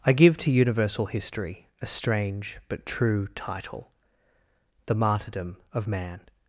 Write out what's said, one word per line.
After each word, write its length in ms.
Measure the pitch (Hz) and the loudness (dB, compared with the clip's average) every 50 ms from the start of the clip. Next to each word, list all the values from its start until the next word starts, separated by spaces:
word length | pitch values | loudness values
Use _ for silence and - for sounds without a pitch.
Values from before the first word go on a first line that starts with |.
| - | 4
I 100 | 143 135 | 2 6
give 220 | 127 165 170 160 | 8 8 8 8
to 140 | - - 151 | 4 0 2
universal 540 | 131 123 123 123 110 113 110 104 - - 107 | 4 4 4 4 4 0 0 0 0 -4 -4
history 600 | - - 107 - - - 110 98 82 90 - _ _ _ _ | -2 -4 -6 -6 -6 -8 -8 -8 -8 -10 -14 _ _ _ _
a 60 | - | -4
strange 720 | - - - - 123 110 104 104 98 98 101 101 - - - _ _ | -2 -2 -2 0 0 0 0 -2 -4 -6 -8 -10 -12 -14 -16 _ _
but 180 | - - - | -10 -8 -6
true 400 | - - - 123 113 107 104 98 101 - | -8 -2 0 2 2 2 0 -2 -4 -8
title 560 | - - - 92 95 - - - - - _ _ _ _ _ _ _ _ _ _ _ _ _ _ _ _ _ _ _ _ | -10 -8 -8 -8 -8 -10 -12 -14 -14 -14 _ _ _ _ _ _ _ _ _ _ _ _ _ _ _ _ _ _ _ _
The 80 | - 113 | -2 0
Martyrdom 640 | 107 113 107 107 104 - - - 98 90 87 90 - _ _ - | 2 2 2 2 0 -2 -6 -8 -8 -8 -8 -12 -14 _ _ -8
of 160 | 120 104 | -6 -4
Man. 340 | 107 104 92 90 87 87 - _ - _ _ _ | -4 -4 -4 -6 -8 -12 -14 _ -20 _ _ _